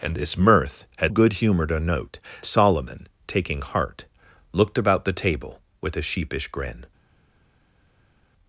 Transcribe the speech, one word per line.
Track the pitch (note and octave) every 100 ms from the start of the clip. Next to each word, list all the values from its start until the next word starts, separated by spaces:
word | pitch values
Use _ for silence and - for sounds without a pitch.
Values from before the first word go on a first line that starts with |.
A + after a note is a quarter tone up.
And | D2
this | E2 D2
mirth | - G2 G2+ B1+ - - -
had | E2+
good | G#2+ A2+
humored | G#2 A2 F2+ D#2
a | D#2+
note | E2 D2 G1+ - - - -
Solomon, | A2+ G#2 D#2+ B1 - - _ -
taking | G2 F2+ C#2
heart, | - - C#2 - - _ _ _ _
looked | E2+ G#2 -
about | G2+ F#2+
the | -
table | F2+ G2 D2 - - _ _
with | - E2
a |
sheepish | D2+ F#2+ D2 C2+ -
grin. | C#2+ C2 A#1+ B1 _ _ _ _ _ _ _ _ _ _ _ _ _ _ _